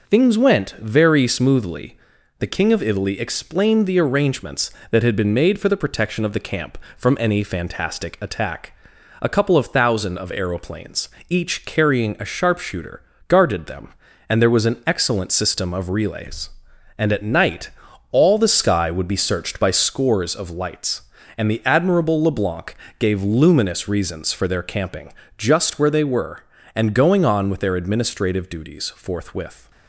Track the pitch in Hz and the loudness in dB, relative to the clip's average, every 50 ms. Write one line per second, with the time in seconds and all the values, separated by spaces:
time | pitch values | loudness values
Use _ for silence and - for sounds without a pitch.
0 | _ _ 196 226 262 247 214 220 254 269 190 107 98 - - - 113 110 107 147 | _ _ 4 4 6 4 4 4 4 4 4 4 0 -4 -12 -10 -8 0 4 4
1 | 165 165 156 147 127 117 - - 127 135 139 131 107 87 80 73 - - - _ | 6 6 6 4 2 2 2 2 4 4 4 2 0 -4 -8 -10 -12 -14 -18 _
2 | _ _ _ _ _ _ _ _ 104 101 - - 196 220 226 202 147 110 101 95 | _ _ _ _ _ _ _ _ -6 -4 0 0 2 2 2 2 2 0 0 0
3 | 98 98 101 - 117 - - - - _ 156 180 202 220 220 220 214 185 185 180 | 0 0 -2 -2 -6 -8 -8 -10 -10 _ -2 0 2 2 2 2 2 2 2 2
4 | 165 135 127 143 147 139 127 - - 76 69 - - - - - - - - 113 | 2 2 2 2 2 0 -2 -4 -8 -10 -8 -6 -8 -8 -8 -18 -6 0 0 2
5 | 107 120 107 98 107 104 104 123 151 185 208 - - 196 196 190 - - - - | 2 2 2 2 2 2 2 4 2 2 0 0 0 -2 0 0 -2 -6 -2 -4
6 | 110 - - - 107 104 104 104 - - - 90 76 62 - - - - - - | -4 -4 -2 -4 -4 -2 -4 -4 -6 -6 -8 -8 -8 -10 -12 -16 -16 -16 -20 0
7 | - 123 135 - 117 110 104 104 101 - - 90 87 85 - - 85 80 - - | 0 0 2 2 0 0 0 0 0 -2 -4 -6 -6 -6 -6 -6 -6 -6 -6 -8
8 | - 85 - _ 107 95 - - 110 92 80 - - - - _ - - _ _ | -10 -10 -10 _ -12 -10 -6 -6 -6 -6 -6 -10 -14 -20 -20 _ -20 -20 _ _
9 | _ _ - - - 127 - 196 202 - 180 147 120 - - 139 120 120 117 107 | _ _ -10 -6 -6 -2 0 0 2 4 2 2 2 2 0 2 2 2 2 0
10 | 101 92 90 90 95 90 - 95 95 90 87 85 - - 82 80 82 - - - | -2 -4 -6 -6 -8 -8 -6 -4 -4 -4 -4 -6 -8 -12 -14 -14 -14 -10 -10 -10
11 | - - - - - - 175 180 175 180 - - - - - 160 156 147 135 123 | -10 -10 -18 -20 -6 -2 -2 -2 -2 -4 -8 -10 -10 -4 0 2 2 4 2 2
12 | 113 107 104 - 101 - - - 185 180 175 175 - - - 87 78 - - - | 0 -2 -4 -6 -10 -10 -4 -2 0 0 0 -2 -6 -10 -10 -10 -10 -12 -16 -20
13 | _ _ _ _ - _ 170 190 185 143 104 85 78 - 67 69 53 - - _ | _ _ _ _ 0 _ 6 6 6 4 2 -6 -6 -10 -12 -14 -14 -18 -20 _
14 | _ _ _ _ _ _ 110 113 117 117 120 117 107 113 117 - - 165 170 - | _ _ _ _ _ _ 2 4 6 6 6 4 4 2 -2 0 -2 -4 -2 -2
15 | - - 120 98 92 - - - 107 - - - 95 90 87 95 90 87 92 107 | -2 -2 0 -2 -2 -2 -2 -2 0 -2 -2 -2 -4 -4 -4 -4 -4 -2 -2 0
16 | 107 95 80 - - - - - - - - - - - - - _ - _ - | -2 -2 -4 -8 -12 -12 -10 -12 -12 -12 -14 -20 -20 -20 -20 -20 _ -20 _ -4
17 | 110 104 104 98 104 107 123 170 190 120 82 85 - - - - - - - - | 0 0 0 -2 -2 0 0 2 2 0 -2 -6 -14 -18 -18 -20 -20 -20 -20 -20
18 | _ _ - 127 151 180 208 214 226 208 - - - 113 90 85 85 82 85 92 | _ _ 2 4 6 6 4 4 2 2 2 2 2 2 2 2 0 -2 -2 -4
19 | 92 90 101 - - - 101 85 - - - - 104 98 92 - - - - - | -2 -2 -2 -4 -2 -2 -4 -4 -4 -10 -4 0 0 0 2 0 -2 -2 -2 0
20 | 135 127 113 98 87 82 - - 98 85 85 87 92 87 78 - - - - - | 0 2 2 0 0 -4 -6 -8 -10 -10 -8 -8 -8 -8 -8 -8 -8 -8 -8 -8
21 | - _ _ - - - - - 110 107 110 113 - 127 139 165 170 185 175 175 | -12 _ _ -20 -20 -16 -6 -2 0 0 0 0 0 2 2 2 2 2 2 2
22 | 160 156 160 156 156 165 143 117 101 90 82 82 - - - - - - - _ | 2 2 0 2 2 2 2 0 -2 -2 -4 -6 -12 -14 -18 -18 -20 -20 -6 _
23 | 117 107 107 98 98 101 107 123 147 180 175 139 104 92 85 - - - 104 104 | 0 0 2 2 0 0 4 6 6 6 6 6 4 2 -2 -6 -4 -2 -2 -2
24 | 95 82 85 80 78 - - - 98 90 92 90 87 - - 104 95 92 - 78 | -2 -2 -6 -8 -8 -8 -4 -2 -2 -2 -2 -4 -6 -6 -6 -6 -6 -6 -8 -12
25 | 73 73 - - - _ _ - 107 113 151 175 - - - - 147 151 151 156 | -14 -16 -20 -20 -20 _ _ -4 2 2 2 2 2 -4 -2 0 0 2 2 0
26 | 151 143 123 117 80 76 90 - _ _ _ _ _ - _ 113 113 113 101 120 | 0 0 0 -2 -2 -4 -10 -16 _ _ _ _ _ -8 _ 0 0 2 4 4
27 | 139 170 202 202 170 123 104 101 98 98 98 - - 95 92 90 87 92 104 117 | 4 4 4 4 2 2 2 0 0 -2 -2 -2 -2 -2 -2 -2 -2 -2 -2 -2
28 | 117 - - - 101 92 92 95 87 - - 80 78 78 78 73 - - - - | -2 -4 -4 -2 -2 -2 -2 -2 -6 -6 -12 -12 -12 -14 -12 -12 -12 -12 -12 -12
29 | - - 90 82 - - - 95 85 73 - - - _ _ _ _ | -8 -8 -8 -8 -8 -10 -10 -10 -10 -10 -14 -20 -20 _ _ _ _